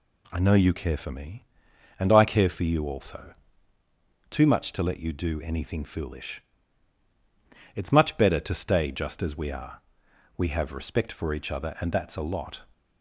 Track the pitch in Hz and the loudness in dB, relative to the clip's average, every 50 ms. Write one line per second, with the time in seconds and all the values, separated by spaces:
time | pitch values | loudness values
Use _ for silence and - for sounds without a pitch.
0 | _ _ _ _ _ - - 87 92 98 104 101 92 92 87 - - 87 78 71 | _ _ _ _ _ -8 -2 2 4 6 6 6 6 4 2 2 -2 -2 -2 -2
1 | - 73 67 71 71 76 98 123 _ _ _ _ _ _ _ _ _ _ _ - | -4 -8 -10 -10 -10 -12 -14 -16 _ _ _ _ _ _ _ _ _ _ _ -2
2 | 98 92 110 107 107 - - 110 98 90 - - 90 82 82 80 76 71 69 67 | 2 8 8 8 8 8 4 4 4 4 2 0 0 0 0 0 -2 -4 -6 -8
3 | - - - - - - - _ _ _ _ _ _ _ _ _ _ _ _ _ | -10 -12 -12 -14 -16 -18 -20 _ _ _ _ _ _ _ _ _ _ _ _ _
4 | _ _ _ _ _ _ - - 151 151 120 85 - - - - 87 90 - - | _ _ _ _ _ _ 2 4 4 4 4 2 0 -4 -2 -2 -2 -2 -2 -2
5 | 80 82 76 - 87 85 78 76 76 82 82 82 71 - - 80 76 - - 82 | -4 -6 -4 -2 -4 -2 -2 -4 -4 -4 -4 -4 -4 -4 -6 -8 -8 -6 -8 -8
6 | 73 64 64 65 - - - - _ _ _ _ _ _ _ _ _ _ _ _ | -8 -8 -10 -12 -12 -14 -14 -14 _ _ _ _ _ _ _ _ _ _ _ _
7 | _ _ _ _ _ _ _ _ _ _ - - - - _ - 92 - 131 151 | _ _ _ _ _ _ _ _ _ _ -20 -20 -20 -12 _ -8 -2 4 6 6
8 | 156 - - - 110 98 82 73 - - 90 - - - 104 85 78 71 67 - | 6 4 2 4 4 4 4 2 -2 -2 -4 -4 0 0 2 2 2 -2 -4 -6
9 | 85 69 - - - 80 73 73 78 73 69 65 65 - - - _ _ _ _ | -6 -6 -6 -6 -6 -6 -6 -6 -8 -8 -8 -10 -12 -14 -18 -20 _ _ _ _
10 | _ _ _ _ _ _ _ - 90 80 73 82 73 69 69 67 - - _ 117 | _ _ _ _ _ _ _ -2 -2 0 0 -2 -4 -4 -6 -10 -10 -2 _ -2
11 | - - - - 85 80 76 76 - - 67 69 69 80 - - - 85 85 95 | -2 -2 -8 -6 -4 -4 -4 -4 -4 -6 -6 -6 -6 -8 -8 -6 -6 -2 -2 -4
12 | 82 - - - 78 78 95 85 73 - - - - _ _ _ _ _ _ _ | -4 -4 -8 -8 -6 -6 -6 -6 -8 -10 -14 -18 -20 _ _ _ _ _ _ _